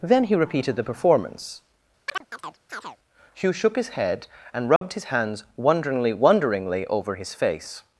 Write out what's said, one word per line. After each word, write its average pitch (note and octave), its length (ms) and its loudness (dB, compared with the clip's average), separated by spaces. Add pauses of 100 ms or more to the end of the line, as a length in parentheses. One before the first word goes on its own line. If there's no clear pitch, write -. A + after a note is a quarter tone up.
Then G#3 220 4
he G#3 100 2
repeated C#3+ 420 0
the A#2+ 60 -4
performance. A2+ 760 0 (1800)
Hugh F#3 180 0
shook G#3+ 220 2
his A#3+ 140 -2
head G2 360 -2 (260)
and A#2+ 180 -4
rubbed F3 240 2
his - 120 -8
hands A2 380 -2 (120)
wonderingly C3 580 0
wonderingly G2+ 760 2
over G2+ 260 -2
his F#2 200 -10
face. - 500 -4 (160)